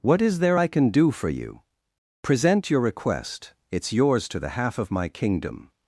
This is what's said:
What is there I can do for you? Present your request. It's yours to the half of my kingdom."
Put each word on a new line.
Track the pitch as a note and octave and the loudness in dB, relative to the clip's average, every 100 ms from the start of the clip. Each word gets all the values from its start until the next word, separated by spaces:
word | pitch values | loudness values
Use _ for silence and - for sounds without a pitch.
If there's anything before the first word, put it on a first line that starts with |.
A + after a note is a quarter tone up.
What | A#2 F3+ | 2 2
is | A3+ F3+ | 2 2
there | F3 | 0
I | F3+ E3+ | 2 2
can | D#3 B2+ | 2 4
do | A#2 D#3+ | 4 2
for | A#2 F2 | 2 -4
you? | C2 A1+ A1+ _ _ _ _ _ _ | -4 -8 -14 _ _ _ _ _ _
Present | - C3 E3 G3+ - | 0 2 4 2 2
your | C#3+ | 0
request. | A#2+ - B2 D2 - - - _ _ | 0 -2 -4 -4 -6 -14 -18 _ _
It's | F2+ - | -8 -2
yours | G#2+ C#3+ B2 - | 2 2 2 -2
to | E2+ | -6
the | C#2+ | -6
half | B2 A#2+ A#2 | -4 -4 -4
of | G2 | -4
my | F#2+ F2 | -2 -4
kingdom." | - G#2+ F#2 - - - _ | -2 -2 -2 -4 -10 -18 _